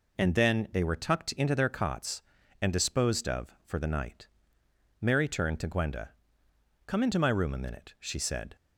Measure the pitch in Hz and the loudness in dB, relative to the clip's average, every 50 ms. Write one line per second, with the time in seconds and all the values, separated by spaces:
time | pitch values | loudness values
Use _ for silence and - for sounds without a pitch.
0 | _ _ _ - 95 90 82 117 117 117 113 110 107 - - 95 87 82 82 - | _ _ _ 2 2 4 6 6 6 6 4 2 0 0 0 0 2 2 0 -2
1 | - - 160 - - - - - 139 139 147 131 135 127 - - 101 78 64 - | 0 0 0 0 0 -8 -2 -2 0 0 2 2 0 0 0 -2 -2 -2 -4 -6
2 | - - - - _ _ _ _ _ _ _ _ - 98 87 90 - - _ 127 | -8 -10 -10 -10 _ _ _ _ _ _ _ _ 0 0 2 2 0 0 _ 2
3 | 123 120 113 - - - 62 62 60 - - _ _ - - 80 76 78 78 73 | 2 2 2 0 -2 -4 -4 -4 -6 -10 -16 _ _ -6 -4 -2 -2 0 -2 -2
4 | 62 58 - _ - _ _ _ _ _ _ _ _ _ _ _ _ _ _ _ | -4 -6 -10 _ -20 _ _ _ _ _ _ _ _ _ _ _ _ _ _ _
5 | 110 117 127 139 151 143 - - 87 80 78 78 - 82 78 92 82 76 65 58 | 0 2 2 2 2 0 0 0 0 0 0 -2 -4 -2 -2 -2 -2 -2 -4 -6
6 | 55 - _ _ _ _ _ _ _ _ _ _ _ _ _ _ _ - - 202 | -10 -12 _ _ _ _ _ _ _ _ _ _ _ _ _ _ _ -4 -2 0
7 | 254 254 196 175 156 135 113 98 90 73 67 65 65 62 57 - _ - - _ | 2 2 2 4 4 4 4 2 2 0 -2 -4 -6 -6 -8 -12 _ -20 -20 _
8 | - - - - - - 69 60 55 - - _ _ _ _ | -10 -8 -6 -6 -4 -4 -4 -6 -8 -10 -16 _ _ _ _